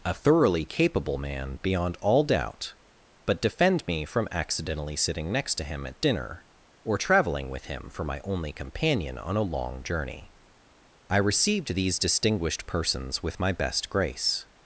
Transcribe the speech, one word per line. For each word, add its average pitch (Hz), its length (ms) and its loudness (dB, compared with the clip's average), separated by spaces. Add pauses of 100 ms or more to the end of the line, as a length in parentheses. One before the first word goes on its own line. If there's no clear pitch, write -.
A 87 120 -2
thoroughly 117 500 6
capable 73 540 0
man, 67 420 -4
beyond 90 400 0
all 117 220 6
doubt 98 520 -2 (520)
but 101 140 2
defend 175 460 2
me 80 160 0
from 107 280 -2
accidentally 76 640 -4
sitting 80 360 -2
next 131 240 -2
to 78 80 -6
him 71 220 -6
at - 160 -10
dinner, 87 420 0 (400)
or 107 140 0
traveling 80 540 2
with 65 140 -8
him - 240 -6
for - 140 -8
my 71 200 -4
only 87 280 -2
companion 73 680 -2
on 82 200 -4
a 110 60 2
long 65 400 -4
journey! - 500 -6 (760)
I 196 100 2
received 202 580 2
these 92 240 2
distinguished 95 680 0
persons 67 560 -2
with 80 180 -4
my 92 120 2
best 71 400 -4
grace. - 560 0 (180)